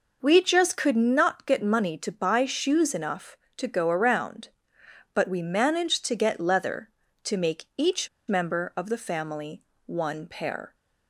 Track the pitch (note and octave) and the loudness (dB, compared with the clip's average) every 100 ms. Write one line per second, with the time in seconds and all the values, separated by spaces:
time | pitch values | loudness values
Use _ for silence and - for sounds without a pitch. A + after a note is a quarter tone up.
0 | _ _ C4 F4+ F4 F4 F4+ - D4 A3+ | _ _ 6 6 6 4 4 2 0 2
1 | A#3 C4 E4+ - - C4+ G#3 A3+ F#3+ D#3+ | 2 4 2 0 -2 0 2 0 0 -4
2 | - - F#3 A3+ C4 - C4+ D#4 D4+ F3 | -10 -4 0 2 0 -2 0 2 2 -2
3 | D3+ D3+ - - _ - E3 F3 E3 F3 | -6 -8 -12 -20 _ -10 -4 0 0 2
4 | A#3+ G3+ A2+ - - _ _ _ - - | 2 2 -2 -12 -20 _ _ _ -20 -20
5 | _ - F#3+ F3+ E3+ F#3+ C4 E4 E4+ - | _ 0 0 0 -2 2 2 2 -2 -2
6 | - G#3+ G#3+ - E3+ F#3 - - A3 _ | -2 0 0 0 2 2 0 -8 -12 _
7 | _ _ - G3 E3+ D#3+ - - E4 G4 | _ _ -4 0 0 -2 -10 0 0 0
8 | - _ - F#3 F3 E3+ F3+ - F3+ A3+ | -8 _ -2 -2 0 -2 -4 -6 -4 -6
9 | - E3 D#3 D3+ D3+ E3 _ _ - E3+ | -4 -6 -6 -8 -10 -14 _ _ -8 -4
10 | D#3 D#3 D#3+ - D3+ - - _ _ _ | -4 -6 -12 -8 -6 -6 -12 _ _ _